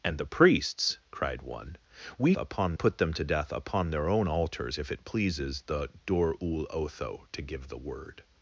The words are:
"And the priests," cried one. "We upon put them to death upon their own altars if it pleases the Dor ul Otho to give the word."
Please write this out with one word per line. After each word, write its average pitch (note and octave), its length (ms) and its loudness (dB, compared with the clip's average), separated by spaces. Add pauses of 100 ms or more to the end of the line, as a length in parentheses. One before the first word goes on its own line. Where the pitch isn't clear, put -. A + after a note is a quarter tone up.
"And E2+ 140 0
the C#2+ 80 -2
priests," - 720 4 (140)
cried C2 300 -4
one. B1 360 -10 (400)
"We D3+ 200 4
upon F2+ 380 0
put - 260 2
them D#2+ 160 2
to D2 100 -2
death D2+ 280 0
upon F2+ 380 -2
their D#2 180 0
own G#2 200 4
altars D#2 500 -2
if C#2+ 140 -6
it - 120 -8
pleases D2 580 -2
the D2 260 -2 (180)
Dor F2 340 4
ul D#2+ 300 0
Otho D2 640 -6
to D2+ 100 -8
give C#2 260 -8
the A#1+ 100 -10
word." C2+ 440 -10 (180)